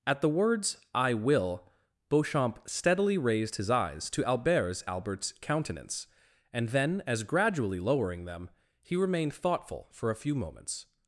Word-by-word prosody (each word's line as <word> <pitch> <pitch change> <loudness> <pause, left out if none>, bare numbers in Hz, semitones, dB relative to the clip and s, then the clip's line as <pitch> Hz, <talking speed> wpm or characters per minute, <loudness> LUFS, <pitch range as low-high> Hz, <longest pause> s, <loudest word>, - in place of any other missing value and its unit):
At 140 0 +2
the 160 - +5
words 220 +6 +2
I 125 0 +4
will, 90 -7 +1 0.4
Beauchamp 145 -5 +1
steadily 200 +3 +3
raised 110 -5 +1
his 105 0 -4
eyes 85 - +1
to - - 0
Albert's 120 - +2
Albert's 95 +2 -4
countenance, 150 0 -4 0.5
and 115 -1 -1
then 140 - +1
as 115 -3 -1
gradually 135 - +1
lowering 90 -7 0
them, 90 0 -11 0.3
he 175 - -4
remained 175 -5 +1
thoughtful 175 0 -3
for 115 - -3
a 110 - 0
few 145 +7 -3
moments. 125 - -6
130 Hz, 145 wpm, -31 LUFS, 100-170 Hz, 0.5 s, the